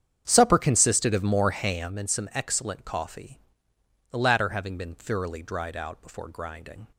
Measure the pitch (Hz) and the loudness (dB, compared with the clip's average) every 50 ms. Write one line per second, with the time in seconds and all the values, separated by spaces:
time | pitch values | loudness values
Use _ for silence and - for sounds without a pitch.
0 | _ _ _ _ _ - - - 240 233 175 165 - 151 123 - - 123 107 - | _ _ _ _ _ 4 6 6 8 8 6 4 4 2 4 6 4 4 4 2
1 | - 123 101 98 95 101 104 101 101 98 - - - 101 90 85 85 87 98 104 | 2 2 0 2 2 2 4 4 4 2 2 0 -2 -2 -2 -2 -6 -6 -6 -6
2 | 101 98 - - 104 95 - 131 - - - - 127 107 92 - - - - 85 | -4 -4 -4 -4 -4 -4 -6 -6 -4 -2 -4 -2 -2 -4 -8 -8 -8 -6 -6 -4
3 | 78 - - - - - 139 _ _ _ _ _ _ _ _ _ _ _ _ _ | -6 -6 -10 -14 -16 -16 -18 _ _ _ _ _ _ _ _ _ _ _ _ _
4 | _ _ - 120 123 127 120 113 107 95 95 101 92 98 95 87 90 85 85 - | _ _ -4 0 4 4 4 4 2 0 -2 -4 -4 -4 -6 -6 -8 -8 -10 -12
5 | - - 113 95 92 85 85 82 85 - 92 87 82 82 80 82 80 80 82 _ | -6 -4 -2 -2 -2 -4 -6 -8 -8 -6 -6 -4 -4 -6 -6 -8 -8 -8 -10 _
6 | - - - - 82 87 87 - 82 82 80 82 82 80 80 92 110 - _ | -18 -14 -12 -12 -12 -12 -10 -10 -10 -10 -10 -12 -14 -14 -14 -16 -18 -18 _